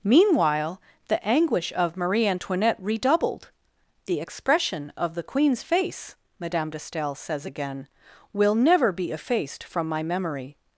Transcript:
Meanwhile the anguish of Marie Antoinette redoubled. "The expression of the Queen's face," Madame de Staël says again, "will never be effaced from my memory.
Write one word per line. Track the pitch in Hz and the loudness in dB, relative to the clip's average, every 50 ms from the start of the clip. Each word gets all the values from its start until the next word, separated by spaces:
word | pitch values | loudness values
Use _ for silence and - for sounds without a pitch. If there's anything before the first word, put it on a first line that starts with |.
| - | 2
Meanwhile | 196 233 320 403 427 330 214 170 151 151 151 151 160 185 - _ _ _ _ _ - | 6 6 6 6 6 4 4 4 2 2 0 -2 -4 -8 -10 _ _ _ _ _ -4
the | 214 - - | -4 -2 0
anguish | 202 233 302 339 311 247 180 165 - - | 0 2 2 2 2 2 -2 2 2 2
of | - 180 165 165 | 4 4 0 0
Marie | 185 180 180 196 226 226 | -2 -2 0 2 2 2
Antoinette | 208 185 180 - - 185 180 208 226 - - | 2 0 -2 -2 -2 -2 2 2 2 0 0
redoubled. | 180 202 220 214 - 254 302 - 247 135 - - - - _ _ _ _ _ _ _ _ _ _ _ | -2 -4 -4 0 2 2 2 2 2 -2 -2 -6 -12 -20 _ _ _ _ _ _ _ _ _ _ _
"The | - 180 147 | -4 -4 -4
expression | 165 - - - _ - 285 349 - - 196 151 147 147 - | -4 -8 -12 -6 _ 2 2 2 2 -4 -6 -6 -8 -10 -6
of | - 175 165 165 | -4 -4 -4 -2
the | 170 160 | -6 -8
Queen's | - - 269 302 294 254 - - | -4 0 2 4 4 2 0 -2
face," | - 330 370 349 117 120 - - - - _ _ _ _ _ | -2 0 0 0 -2 -6 -10 -16 -18 -20 _ _ _ _ _
Madame | 180 170 170 165 156 156 | -8 -4 -2 -2 -4 -4
de | 156 | -8
Staël | 151 - - - 165 151 147 139 | -10 -12 -8 -6 -4 -4 -4 -6
says | - - - 160 143 143 | -8 -8 -6 -6 -6 -6
again, | 143 135 - 143 139 135 135 135 _ _ _ _ - - - _ _ | -10 -8 -6 -6 -6 -6 -10 -12 _ _ _ _ -20 -20 -20 _ _
"will | - 202 208 208 214 | -2 2 2 2 4
never | 226 247 311 359 339 285 208 175 | 4 4 4 4 4 2 0 0
be | 175 180 131 | -2 -4 -6
effaced | 131 156 - - 247 220 151 135 - - - | -6 -8 -4 -4 -2 -2 -2 -6 -10 -16 -18
from | - - 175 160 160 | -8 -6 -4 -4 -2
my | 156 156 156 | -4 -4 -2
memory. | 160 175 190 185 165 147 135 127 135 147 _ _ _ _ | -2 -4 -2 -4 -4 -6 -8 -10 -12 -16 _ _ _ _